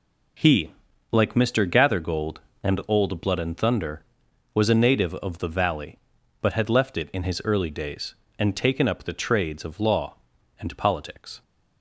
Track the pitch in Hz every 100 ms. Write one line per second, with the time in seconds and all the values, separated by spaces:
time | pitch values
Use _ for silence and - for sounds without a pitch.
0 | _ _ _ - 160 113 78 - _ _
1 | _ 113 110 120 123 - 95 120 139 98
2 | 82 80 78 - _ _ 98 95 - 107
3 | 98 87 98 87 85 85 113 120 80 78
4 | _ _ _ _ _ 107 107 113 123 127
5 | 87 90 92 85 85 87 90 78 76 -
6 | _ _ _ _ 104 110 110 120 131 -
7 | 73 92 87 87 - 104 85 76 73 69
8 | - _ _ - 104 98 127 135 123 87
9 | - 87 - 113 82 78 85 80 110 95
10 | 69 - _ _ _ _ 92 - 104 82
11 | - - - - _ _ _ _